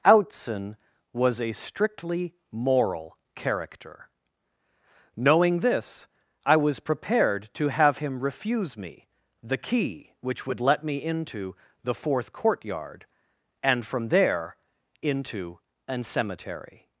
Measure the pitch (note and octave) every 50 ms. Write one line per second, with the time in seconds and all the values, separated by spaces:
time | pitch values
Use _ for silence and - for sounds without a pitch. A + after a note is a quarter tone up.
0 | _ F#3 A3 G#3+ G3 - - - - B2 A2 G2 G2 G2+ A2 _ _ _ _ _
1 | _ _ - A#2+ B2+ B2+ A#2+ A2+ A#2+ A2+ A2 - - - _ - G#3 G#3+ - -
2 | F3 E3+ F3 F3 F3+ E3 _ _ _ _ - A2+ B2 C3+ C3 B2+ A#2 G2 F2+ E2
3 | D#2+ D#2+ - _ _ _ _ - - C3+ A2 F#2 E2 - - - - D#2+ D#2 -
4 | - _ _ _ _ _ _ _ _ _ _ _ _ _ _ _ _ _ _ _
5 | _ _ _ A#2+ B2 C#3 D#3 E3+ F3 F3 F3 F3 F3 B3+ G#3+ A#2 - - - -
6 | - _ _ _ _ _ _ _ _ C#3 D#3 D#3+ D3 D3+ C#3 - _ - D#3 D3
7 | - - A3 A#3+ E3 A2 G2+ G2 G2+ - _ - D3+ C#3+ C3+ D#3 D#3 D3 C3+ -
8 | D3+ C#3+ C3 B2+ B2+ C#3 - - - G#3+ A#3+ A#3 G3 C#3+ - G#2+ F#2+ E2 C2 -
9 | _ _ _ _ _ _ _ _ - A#2 C3+ - - - - A#3+ F#3+ A#2+ E2+ D2+
10 | - _ _ _ - B2+ B2+ - - C3 B2 G2+ A#2+ C3+ C#3+ - D#3 D3+ C#3+ C#3+
11 | A#2+ E3 D#3+ E3 D#3+ - - G#2+ G2 F#2 F#2+ _ _ _ _ _ - B2 A#2 -
12 | - D3+ C#3 B2+ A#2 - - - - A3+ F#3+ - - G#2 F#2 D#2+ D2 C#2+ D#2 F#2
13 | - _ _ _ _ _ _ _ _ _ _ _ - C3+ B2+ B2 A2+ - - B2
14 | A#2 A2+ D3+ G3 F#3+ A#2+ F#2 E2+ E2 F2 - _ _ _ _ _ _ _ _ _
15 | - D3+ C#3 C#3 C3+ - - G2+ F2+ E2+ F2 - _ _ _ _ _ - C3 B2
16 | A#2+ - - - A2+ G#2 F#2 E2+ - G2 F2 D#2 - - - - _ _ _ _